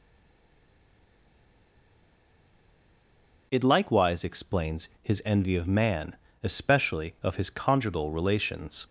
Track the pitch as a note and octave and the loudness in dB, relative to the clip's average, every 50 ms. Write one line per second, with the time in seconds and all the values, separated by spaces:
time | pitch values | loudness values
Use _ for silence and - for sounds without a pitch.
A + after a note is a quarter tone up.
0 | _ _ _ - _ _ _ _ _ _ _ _ _ _ _ _ _ _ _ _ | _ _ _ -20 _ _ _ _ _ _ _ _ _ _ _ _ _ _ _ _
1 | _ _ _ _ _ _ _ _ _ _ _ _ _ _ _ - _ _ _ _ | _ _ _ _ _ _ _ _ _ _ _ _ _ _ _ -20 _ _ _ _
2 | _ _ _ _ _ _ _ _ _ _ _ _ _ _ _ _ _ _ _ _ | _ _ _ _ _ _ _ _ _ _ _ _ _ _ _ _ _ _ _ _
3 | _ _ _ _ _ _ _ - _ _ C3 B2+ A#2+ C3 C#3+ - - - A#2 G2+ | _ _ _ _ _ _ _ -20 _ _ -2 2 4 4 4 4 4 2 4 4
4 | F#2 F2 F2 E2 - F2 - - - - - F2+ D#2+ D#2 D#2+ D#2+ - - - _ | 4 4 2 0 -4 -6 -6 -6 -6 -2 -2 -2 0 -2 -4 -6 -8 -12 -16 _
5 | _ - G#2+ F#2+ - G#2+ G#2 G2+ F#2+ F#2 F#2 F2 E2+ F2+ G2 G#2 A2+ A2+ F#2+ D#2 | _ -2 -2 -2 0 2 2 2 2 2 0 0 0 0 2 2 2 0 0 -4
6 | D#2 - - _ _ _ _ _ - - - - - - C#3 C#3 - - F#2+ D#2+ | -6 -8 -12 _ _ _ _ _ -6 -4 -4 -4 2 2 2 4 2 -2 -4 -4
7 | D#2 E2 - _ - G2 F2+ - F#2 - - - - - C#3 C#3 A2+ G#2+ E2+ E2 | -6 -6 -8 _ -4 -4 -2 -2 -6 -4 -6 -2 0 2 2 2 0 -2 -2 -2
8 | D2+ D2+ D#2 E2 F2 G2 G#2 G#2+ - - - E2 - - - - - - | -4 -2 -2 -2 0 0 0 0 -2 -4 -6 -8 -10 -10 -8 -10 -10 -8